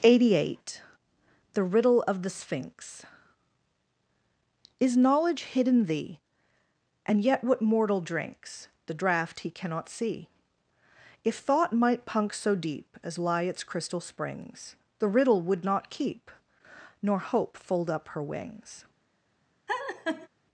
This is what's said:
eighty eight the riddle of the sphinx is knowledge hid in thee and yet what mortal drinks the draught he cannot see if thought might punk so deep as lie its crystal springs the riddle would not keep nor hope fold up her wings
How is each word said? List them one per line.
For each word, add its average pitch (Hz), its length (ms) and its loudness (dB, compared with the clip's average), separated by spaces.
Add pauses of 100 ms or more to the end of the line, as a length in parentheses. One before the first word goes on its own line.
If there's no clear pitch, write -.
eighty 226 420 6
eight - 360 -10 (720)
the 208 80 -2
riddle 233 460 4
of 190 160 -2
the 185 80 -4
sphinx - 720 -10 (1700)
is 247 180 4
knowledge 277 460 4
hid 254 240 0
in 240 180 6
thee 156 320 -4 (880)
and 208 160 2
yet 262 220 2
what 247 180 0
mortal 214 400 2
drinks - 680 -8 (200)
the 160 80 -6
draught 165 460 -2
he 170 100 -6
cannot 165 380 -8
see 214 400 -8 (960)
if 226 120 0
thought 277 360 2
might 233 360 2
punk 208 260 -2
so 202 220 0
deep 160 480 -8
as 170 160 -8
lie 170 240 0
its 180 200 -6
crystal 170 380 -6
springs - 760 -12 (220)
the 214 100 0
riddle 226 340 4
would 170 220 -2
not 196 280 -4
keep - 400 -8 (720)
nor 202 160 0
hope - 360 -2
fold 175 320 -2
up 156 200 -6
her 151 160 -8
wings - 640 -12 (1700)